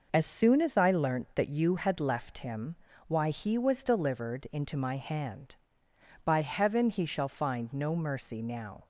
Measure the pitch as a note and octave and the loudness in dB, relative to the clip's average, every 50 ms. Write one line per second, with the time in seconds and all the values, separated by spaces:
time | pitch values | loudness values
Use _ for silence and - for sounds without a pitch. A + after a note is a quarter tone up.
0 | _ _ - D#3+ D#3+ - - - A3+ A3+ C4 D4 E4+ D#4 - G#3 F3+ F#3 F#3+ E3+ | _ _ 2 2 2 0 0 4 6 6 8 6 4 4 4 4 4 6 4 4
1 | C#3+ C3 B2+ B2+ - - - - - C3+ C#3+ D3+ D#3+ E3+ F#3 E3+ - G3 F#3 - | 2 2 0 -2 -4 -2 -2 -2 0 0 0 2 2 2 2 2 0 0 0 2
2 | D3+ C3+ B2 A#2 - - - - - A#2+ A2+ A2 A2 D#3 E3+ - - _ - - | 0 0 0 -2 -4 -10 -14 -10 -10 -8 -6 -6 -6 -8 -10 -12 -18 _ -20 -20
3 | - - D#3+ D#3+ D3+ D#3 D3+ - - G#3 A3 A#3+ A#3+ C4+ C4+ - - - A#3+ G3+ | -6 -2 0 0 0 0 -2 -2 -2 -2 -2 2 2 0 0 0 2 0 2 2
4 | D#3 C#3 B2+ A#2 A#2 A#2 A#2+ C3+ - - - D3 C#3+ - - C#3+ C3 B2+ C3+ C3+ | 2 -2 -2 -2 -4 -6 -6 -6 -8 -8 -6 -4 -4 -2 -2 -4 -2 -2 -4 -6
5 | A#2+ - D#3 D3+ D3 B2+ G2 D3 C#3+ - - _ _ _ _ _ _ _ _ _ | -6 -6 -4 -4 -4 -6 -8 -10 -16 -18 -20 _ _ _ _ _ _ _ _ _
6 | _ - - - - - D#3 D#3 D3+ C3+ - - G3+ G#3 G#3 A#3 A#3+ A#3 - - | _ -20 -20 -6 0 2 2 2 0 -2 0 2 2 2 4 2 2 2 0 0
7 | F3 D3+ - - C#3 C3+ - - D3+ C#3 B2+ A#2+ A#2 A#2 C3+ C#3 C#3+ D3+ E3 E3+ | -2 -2 -2 -4 -4 -4 -2 -2 -2 -2 -2 -2 -4 -4 -4 -4 -2 -2 -2 -2
8 | D#3+ D3+ C#3 B2+ - - A#2 A2 A2+ A#2 A#2+ A#2 A2 G#2 - - - | -2 -2 -4 -4 -6 -8 -8 -6 -6 -6 -6 -6 -8 -10 -14 -14 -18